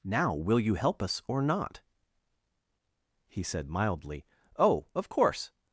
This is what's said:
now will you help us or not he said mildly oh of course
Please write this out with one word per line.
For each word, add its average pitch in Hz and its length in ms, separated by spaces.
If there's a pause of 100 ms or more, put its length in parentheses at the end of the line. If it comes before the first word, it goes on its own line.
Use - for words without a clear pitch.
now 110 300
will 87 260
you 107 160
help 117 280
us - 260
or 135 140
not 156 400 (1500)
he - 160
said 73 260
mildly 80 560 (320)
oh 180 380
of 196 140
course - 420 (220)